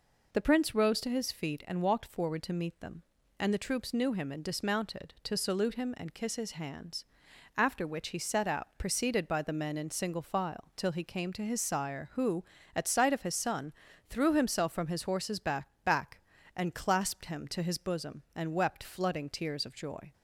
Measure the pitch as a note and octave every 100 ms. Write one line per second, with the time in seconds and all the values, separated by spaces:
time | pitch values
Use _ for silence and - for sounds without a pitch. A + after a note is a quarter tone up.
0 | _ _ _ G#3+ A#3 D#4 D4+ G#3+ G#3+ A3
1 | B3+ B3+ B3+ - D#3+ D3 - F3+ F3+ A3+
2 | - - E3 D#3+ - F3 E3+ - - E3+
3 | _ _ _ _ G3 G3+ - B3+ - A#3
4 | C4 G3+ C#3 D3 D#3 F3 - G#3 G#3 -
5 | - - - G#3 - F#3+ A3+ A#3 B3+ -
6 | E3+ - A3+ - A3 D#3+ D3+ D#3 E3+ -
7 | - _ - - - - B3 - E3 D#3
8 | - F3 - G#3+ G3+ D3+ - _ F#3+ -
9 | B3 A#3 D#3+ D#3 D#3 D#3 D3+ D3+ D#3 -
10 | F#3 E3+ - G3 F3+ - - - F#3+ E3
11 | E3 F#3+ F3 F#3 G#3+ A#3+ - D#3 C#3 C#3
12 | D3 - B3+ E3+ - - - - - -
13 | C4 C#4 F3 E3+ A#3+ F3+ D3 - - -
14 | _ A3 D4+ D4+ B3 - E3 - D#3+ E3+
15 | - F#3 - G3+ - C#3 - _ - D3+
16 | - - _ - - - F3 - - F#3
17 | G3 - - D3+ C#3+ - E3+ F3 - E3+
18 | D3 D3 _ E3+ D#3+ E3 E3+ - - -
19 | F#3 E3 C#3+ - D#3+ C#3+ - - D3 -
20 | D3 _